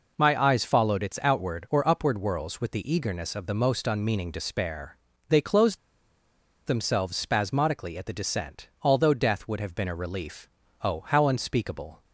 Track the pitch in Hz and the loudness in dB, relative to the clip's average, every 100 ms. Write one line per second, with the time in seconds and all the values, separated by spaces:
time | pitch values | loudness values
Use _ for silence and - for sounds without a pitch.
0 | _ - 151 131 139 123 - 127 110 101 | _ 2 4 6 4 4 4 4 4 0
1 | 98 - 143 135 90 85 - 143 147 160 | -2 -2 0 0 -2 -8 -2 0 2 0
2 | 147 104 101 85 78 - 113 110 117 165 | 0 0 -2 -2 -4 -6 -4 -4 -2 -2
3 | 117 87 82 104 85 104 127 120 123 107 | -2 -4 -6 -8 -4 0 0 0 -2 0
4 | 107 107 87 - - - 87 78 71 - | 0 0 -2 -6 -6 -4 -4 -6 -12 -18
5 | _ _ _ 156 - 208 226 - _ _ | _ _ _ 2 4 4 4 2 _ _
6 | _ _ _ _ _ _ - 120 - 107 | _ _ _ _ _ _ -2 -2 0 0
7 | 95 - - 110 101 139 156 147 90 85 | 0 -4 0 0 0 0 0 -2 -6 -8
8 | 92 90 98 104 76 - - _ 143 135 | -8 -6 -4 -4 -6 -14 -20 _ 2 4
9 | 156 135 120 101 - 104 101 87 92 85 | 4 4 2 0 -4 -4 -4 -2 -4 -2
10 | 87 95 76 - - _ _ _ 104 80 | -4 -4 -6 -12 -20 _ _ _ -4 -4
11 | - 147 143 127 - 123 - - 78 - | 0 2 4 0 -2 -2 -2 -8 -10 -14
12 | _ | _